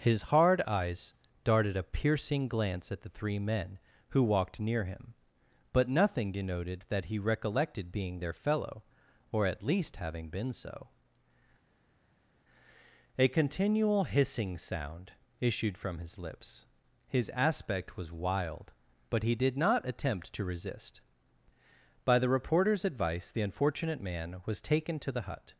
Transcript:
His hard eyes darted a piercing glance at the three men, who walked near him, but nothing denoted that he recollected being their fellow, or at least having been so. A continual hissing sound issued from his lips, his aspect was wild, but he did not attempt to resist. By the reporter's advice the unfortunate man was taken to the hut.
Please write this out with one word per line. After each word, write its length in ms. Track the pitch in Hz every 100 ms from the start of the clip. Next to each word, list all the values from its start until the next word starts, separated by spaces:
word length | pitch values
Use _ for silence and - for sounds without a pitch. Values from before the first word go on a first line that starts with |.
His 220 | 120 110
hard 400 | - 151 175 180
eyes 480 | - 101 87 87 - _ _ _
darted 340 | - 110 104 92
a 60 |
piercing 640 | 90 - 147 151 - 143 131
glance 440 | 113 104 90 -
at 120 | 98
the 60 | -
three 280 | - 104 101
men, 400 | 101 107 90 95 _ _ _
who 140 | 139
walked 360 | 117 101 92 -
near 260 | 107 117
him, 280 | 90 92 - - _ _ _ _ _
but 140 | 127 127
nothing 440 | 135 202 - 101
denoted 540 | 95 95 90 87 90 -
that 160 | 98
he 140 | 90 107
recollected 720 | 101 110 110 113 160 - 87
being 260 | 104 92 90
their 160 | 85
fellow, 480 | - 143 151 92 117 - _ _ _ _
or 140 | 110
at 180 | 98 87
least 340 | 104 196 - -
having 320 | 82 82 80
been 240 | 90 127
so. 340 | 123 - - - _ _ _ _ _ _ _ _ _ _ _ _ _ _ _ _ _ - - - - _ -
A 120 | 131
continual 760 | 165 143 - 202 214 214 208
hissing 560 | 131 110 131 - 98 87
sound 540 | - 87 73 82 95 - _ _
issued 400 | 123 - 110 92
from 200 | 98 85
his 200 | 85 -
lips, 460 | 87 - - - - _ _ _ _
his 240 | 131 113 123
aspect 600 | 143 151 - 98 - -
was 140 | 82
wild, 640 | 82 90 95 85 78 - _ _ _ _
but 120 | 113
he 140 | 110 113
did 200 | 131 127
not 300 | 170 247 127
attempt 460 | - 139 98 -
to 120 | -
resist. 580 | 92 87 95 110 - - _ _ _ _ - _ _ - _ _
By 140 | - 123
the 100 | 123
reporter's 560 | 127 - 165 190 208
advice 460 | 190 127 82 87 -
the 120 | 117
unfortunate 580 | 104 - 147 - 160 147
man 380 | 95 87 82 90
was 160 | 110 107
taken 380 | - 156 156 156
to 140 | -
the 180 | 123 95
hut. 180 | 80 -